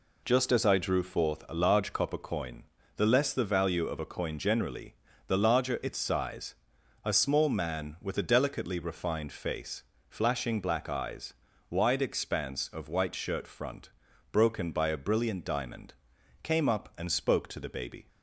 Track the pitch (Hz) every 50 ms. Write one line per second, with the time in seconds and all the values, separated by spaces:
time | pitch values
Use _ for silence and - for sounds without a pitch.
0 | _ _ _ _ _ - 120 131 - - 131 110 - 107 98 98 85 - 92 92
1 | 87 - - 87 82 78 76 - - - 80 85 87 92 101 107 98 - - -
2 | 90 - 87 82 - - 85 76 67 64 58 57 - _ _ _ _ _ _ -
3 | 107 110 120 135 147 - - 131 117 95 101 95 95 95 90 85 82 - 78 76
4 | 78 - - - 87 80 78 78 - 98 110 117 98 71 64 57 53 53 _ _
5 | _ _ - _ _ - 95 98 104 110 120 131 123 127 123 - - 135 - -
6 | - - 90 73 65 60 - - - - - _ _ _ _ _ _ _ _ _
7 | - 110 101 - - 139 147 151 156 147 123 98 87 82 80 78 76 76 80 -
8 | - 95 92 - 92 - 117 127 139 139 - 131 - - 92 87 78 85 - -
9 | - 87 82 78 76 71 - - - 82 65 57 60 - - - _ _ _ _
10 | _ _ - - 107 117 123 - - 117 113 107 90 90 82 78 - 76 73 67
11 | 64 58 55 55 - - - _ _ _ _ _ _ _ 87 90 104 120 131 135
12 | 135 117 - - - _ 92 80 73 67 67 - - - - 82 73 73 80 90
13 | 95 92 - - - - 85 76 - - - - 76 65 58 52 - - _ _
14 | _ _ _ _ _ _ - 104 113 117 110 - 90 80 69 - 80 80 78 71
15 | 69 90 107 113 120 113 101 90 71 82 78 71 67 62 55 50 50 - - _
16 | _ _ _ _ _ _ - - - - 160 165 156 127 110 104 - - - -
17 | 85 87 - - - - 107 85 - - - 76 69 69 - 69 64 58 55 52
18 | - _ _ _